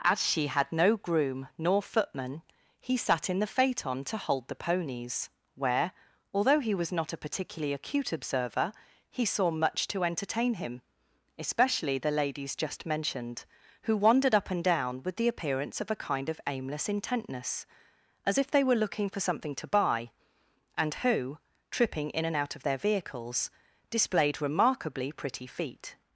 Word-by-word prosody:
As 180 +3 +5
she 155 -3 +3
had 140 0 +1
no 180 +7 +5
groom 140 -8 0
nor 180 +5 +3
footman, 140 - -2 0.4
he 255 0 0
sat 180 -6 +2
in 185 +1 +1
the 210 - +1
phaeton 225 - +1
to 220 - -3
hold 135 - -1
the - - -6
ponies, 135 -9 -2 0.3
where, 130 +6 +1 0.4
although 260 +10 +5
he 225 -7 0
was 175 -3 -1
not 165 -2 -1
a - - -4
particularly 150 -2 -4
acute 275 - -2
observer, 130 - -1 0.4
he 245 - -1
saw 190 -4 +3
much 160 0 +1
to 195 -3 -2
entertain 225 +8 0
him 125 - -6 0.6
especially 180 - +2
the 150 +2 0
ladies 140 -2 -1
just 155 -4 -4
mentioned, 155 -7 -3 0.4
who 220 -1 +2
wandered 235 +4 +6
up 200 -2 +2
and 175 -2 -1
down 130 -8 +1
with 185 +4 -4
the 235 +1 +3
appearance 145 - -2
of 210 - -5
a 220 - +1
kind 135 -7 -3
of 160 - -4
aimless 140 +1 -3
intentness, 205 - -3 0.6
as 195 - +3
if 275 0 +2
they 285 -2 +6
were 255 -2 +5
looking 210 -2 0
for 200 - -6
something 165 -6 -1
to - - -6
buy, 120 - +2 0.7
and 155 -1 +1
who, 150 - 0 0.3
tripping 155 -11 +1
in 160 - -1
and 165 -1 -1
out 145 0 -1
of 150 - -14
their 135 - 0
vehicles, 130 - -1 0.4
displayed 175 -10 +3
remarkably 150 - +2
pretty 135 -4 -7
feet. - - -7
165 Hz, 165 wpm, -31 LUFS, 140-210 Hz, 0.7 s, wandered